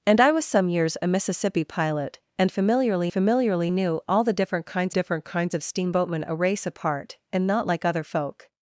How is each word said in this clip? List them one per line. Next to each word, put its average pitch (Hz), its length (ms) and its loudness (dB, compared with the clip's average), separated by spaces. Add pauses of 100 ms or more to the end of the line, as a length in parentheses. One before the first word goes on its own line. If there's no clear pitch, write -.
And 214 140 6
I 262 120 8
was 320 140 0
some 185 240 2
years 165 320 0
a 175 60 0
Mississippi 180 560 0
pilot, 151 560 -4 (180)
and 190 140 2
familiarly 196 600 0
familiarly 190 600 2
knew 180 360 0
all 208 180 2
the 220 80 0
different 185 340 -2
kinds 185 280 -4
different 175 360 -2
kinds 175 300 -2
of 156 80 -4
steamboatmen 180 680 -2
a 160 80 -4
race 185 300 -2
apart, 156 520 -6 (140)
and 185 140 0
not 202 220 0
like 175 180 -2
other 165 200 -2
folk. - 440 -6 (140)